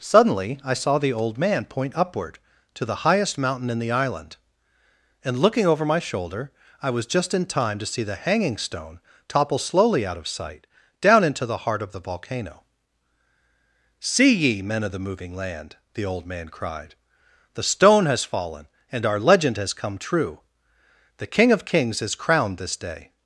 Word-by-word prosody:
Suddenly 140 - +4
I 130 -1 -1
saw 135 +3 +1
the 140 -3 0
old 110 0 -4
man 195 +6 +1
point 135 +1 -6
upward, 180 +1 -3 0.3
to - - -6
the - - -6
highest 190 0 +3
mountain 130 -2 -2
in 115 - -3
the 115 0 -4
island; 130 0 -3 0.9
and 125 -1 -3
looking 205 - +3
over 155 -1 +3
my 155 +2 +2
shoulder, 130 - -7 0.3
I 135 - -2
was 120 -3 -2
just 180 - 0
in 180 -2 0
time 110 -10 -2
to 110 - -8
see 120 - -3
the 105 -3 -5
Hanging 185 - 0
Stone 80 0 -8 0.3
topple 145 -2 +1
slowly 190 - +3
out 90 -3 -6
of 80 - -9
sight, - - -8 0.4
down 225 -1 +8
into 140 -5 0
the 115 -1 -5
heart 105 -1 -2
of 100 - -11
the 95 - -12
volcano. 95 - -9 1.4
"See 265 - +6
ye, 130 - +1
Men 110 +2 -3
of 105 - -4
the 100 - -8
Moving 95 -2 -9
Land!" 85 -5 -9 0.2
the 105 - -5
old 90 -2 -6
man 85 -3 -10
cried: - - -10 0.6
"The - - -8
stone 205 -1 +7
has 140 - +1
fallen 80 -3 -7 0.2
and 120 -3 -3
our 105 -1 +1
legend 150 - +5
has 100 -2 -2
come 100 -2 -7
true: - - -3 0.8
the - - -9
King 230 +3 +5
of 220 - +3
Kings 120 - 0
is 110 -1 -2
crowned 140 - +1
this - - -5
day!" - - -12
125 Hz, 185 wpm, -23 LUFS, 100-165 Hz, 1.4 s, down